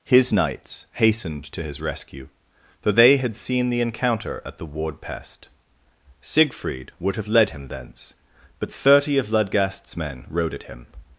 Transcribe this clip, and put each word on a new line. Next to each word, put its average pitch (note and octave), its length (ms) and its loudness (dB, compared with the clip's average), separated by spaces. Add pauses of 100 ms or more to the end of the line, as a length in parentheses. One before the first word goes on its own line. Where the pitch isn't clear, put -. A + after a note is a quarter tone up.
His B2+ 300 6
knights - 600 -2
hastened F2 580 0
to - 120 -6
his D2 180 -6
rescue, C#2 480 -8 (520)
for G#2+ 100 2
they A#2+ 280 6
had B2 180 -2
seen B2 340 -2
the A#2+ 100 0
encounter A#2 640 -2
at - 140 -12
the F2 80 -8
ward D#2 340 -6
pest. - 500 -12 (720)
Siegfried E2+ 760 -2
would F#2+ 180 -2
have G2+ 120 -6
led A2 220 4
him C#2 180 -10
thence, - 460 -12 (440)
but - 140 -6
thirty C#3 460 4
of A2 120 -2
Ludgast's G2+ 680 0
men C#2+ 320 -6
rode E2 260 -2
at - 100 -10
him. A#1+ 240 -14 (300)